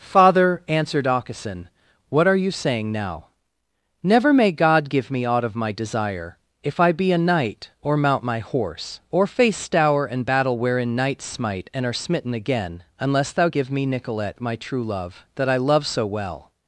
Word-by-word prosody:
"Father," 185 Hz, -2 st, +6 dB
answered 155 Hz, -2 st, 0 dB
Aucassin, 115 Hz, -8 st, -3 dB, 0.4 s
"what 160 Hz, +6 st, +4 dB
are 190 Hz, -, +6 dB
you 190 Hz, 0 st, +1 dB
saying 120 Hz, -, -2 dB
now? 100 Hz, -7 st, -6 dB, 0.7 s
Never 240 Hz, +11 st, +5 dB
may 225 Hz, -7 st, +6 dB
God 160 Hz, -2 st, +3 dB
give 135 Hz, -2 st, -2 dB
me 125 Hz, -2 st, -2 dB
aught 120 Hz, 0 st, +1 dB
of 115 Hz, -3 st, -4 dB
my 110 Hz, -2 st, -3 dB
desire, 105 Hz, -5 st, -6 dB, 0.2 s
if 145 Hz, +4 st, -5 dB
I 175 Hz, 0 st, +6 dB
be 185 Hz, +2 st, 0 dB
a 175 Hz, -, +2 dB
knight, 170 Hz, -, 0 dB
or 145 Hz, +1 st, +1 dB
mount 140 Hz, -4 st, +2 dB
my 120 Hz, -2 st, -3 dB
horse, 105 Hz, -, -6 dB
or 190 Hz, +5 st, +3 dB
face 230 Hz, -3 st, +2 dB
stour 150 Hz, -4 st, +2 dB
and 125 Hz, 0 st, -5 dB
battle 130 Hz, -2 st, +1 dB
wherein 125 Hz, 0 st, -1 dB
knights 130 Hz, +1 st, -2 dB
smite 100 Hz, -7 st, -6 dB
and 130 Hz, -2 st, -4 dB
are 120 Hz, -, -2 dB
smitten 125 Hz, 0 st, -3 dB
again, 105 Hz, -7 st, -4 dB, 0.2 s
unless 140 Hz, +1 st, 0 dB
thou 175 Hz, -2 st, +3 dB
give 140 Hz, -5 st, -1 dB
me 135 Hz, 0 st, -1 dB
Nicolette, 120 Hz, -5 st, -5 dB
my 120 Hz, -1 st, -4 dB
true 125 Hz, +1 st, -6 dB
love, 95 Hz, -4 st, -8 dB
that 135 Hz, -1 st, -2 dB
I 130 Hz, -, +3 dB
love 145 Hz, +4 st, +2 dB
so 125 Hz, -4 st, -1 dB
well." 100 Hz, -2 st, -8 dB
130 Hz, 185 wpm, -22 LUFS, 115-160 Hz, 0.7 s, Father